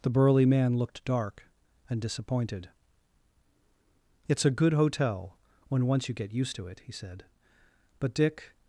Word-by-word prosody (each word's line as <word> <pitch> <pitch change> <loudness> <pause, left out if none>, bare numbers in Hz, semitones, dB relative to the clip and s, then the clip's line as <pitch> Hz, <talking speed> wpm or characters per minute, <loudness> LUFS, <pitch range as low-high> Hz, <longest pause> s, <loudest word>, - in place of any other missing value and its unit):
The 135 - 0
burly 135 +1 +6
man 130 -2 +4
looked 120 0 -5
dark 120 -6 -3 0.4
and 115 -3 -4
disappointed. 110 -4 -5 1.6
"It's 145 0 +1
a 140 -4 +3
good 160 0 +4
hotel, 135 - 0 0.3
when 130 -2 0
once 130 0 0
you 125 - -5
get 110 -2 -8
used 130 +1 -3
to 90 - -11
it," 95 - -16
he 120 - -17
said. 95 -4 -13 0.7
But 135 -4 -4
Dick 155 0 -1
125 Hz, 150 wpm, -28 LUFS, 110-135 Hz, 1.6 s, burly